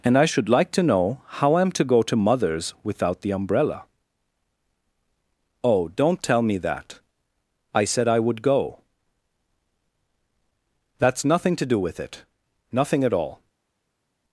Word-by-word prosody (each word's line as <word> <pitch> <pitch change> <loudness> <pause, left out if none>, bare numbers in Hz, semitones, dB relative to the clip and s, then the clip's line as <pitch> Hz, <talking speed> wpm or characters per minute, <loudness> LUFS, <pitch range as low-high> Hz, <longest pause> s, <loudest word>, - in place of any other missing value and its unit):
"And 125 +2 +4
I 145 - +7
should 165 - -1
like 180 +2 +3
to 195 - +1
know 110 - +1 0.2
how 145 +4 +4
I'm 185 +1 +2
to - - +1
go 125 -3 +4
to 115 - -2
mother's 100 -7 0
without 90 -3 -3
the 100 - -3
umbrella? 95 0 -2 1.8
Oh, 85 -2 +2
don't 165 +5 +1
tell 120 -2 +1
me 105 -4 -1
that - - -7 0.7
I 105 - +2
said 120 +3 0
I 115 0 +3
would 115 -1 -2
go 135 +2 0 2.2
that's 130 +2 +1
nothing 175 +4 +2
to 155 - -3
do 125 -4 0
with 90 -5 -4
it; - - -12 0.5
nothing 135 +3 0
at 125 - +1
all. - - -4
125 Hz, 140 wpm, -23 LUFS, 105-145 Hz, 2.2 s, I